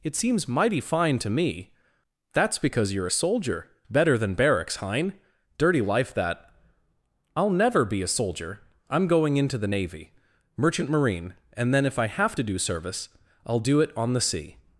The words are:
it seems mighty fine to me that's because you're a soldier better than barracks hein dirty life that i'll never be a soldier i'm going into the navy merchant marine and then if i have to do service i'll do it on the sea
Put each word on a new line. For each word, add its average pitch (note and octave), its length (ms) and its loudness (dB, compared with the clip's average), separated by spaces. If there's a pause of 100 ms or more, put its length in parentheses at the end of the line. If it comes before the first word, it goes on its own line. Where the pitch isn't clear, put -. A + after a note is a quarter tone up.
it D3+ 120 -6
seems A3+ 320 0
mighty F3 340 0
fine D#3+ 380 2
to A2 100 -4
me G#2 440 -2 (600)
that's G3 240 0
because A2+ 340 0
you're F#2 200 -2
a - 100 -2
soldier E3 480 -2 (220)
better D3 260 4
than G#2 180 0
barracks A#2+ 420 2
hein C3 380 -4 (440)
dirty D#3 240 4
life G#2 320 0
that F2 400 -4 (840)
i'll G3 140 0
never G3 340 4
be G2 180 -2
a F2 140 -2
soldier F2+ 440 -6 (280)
i'm E3+ 200 0
going D#3 280 4
into C3+ 220 0
the G2+ 160 -2
navy F2+ 400 -6 (440)
merchant C#3 340 0
marine G2+ 440 0 (200)
and A#2+ 200 0
then C#3 120 4
if C3 120 -2
i A#2 80 0
have G3 300 -2
to C#3 100 -2
do G2 140 -2
service F2 500 -6 (400)
i'll A#2 120 0
do C#3 200 2
it D#3 160 0
on A#2+ 180 -2
the B2 80 0
sea D2+ 360 -6 (220)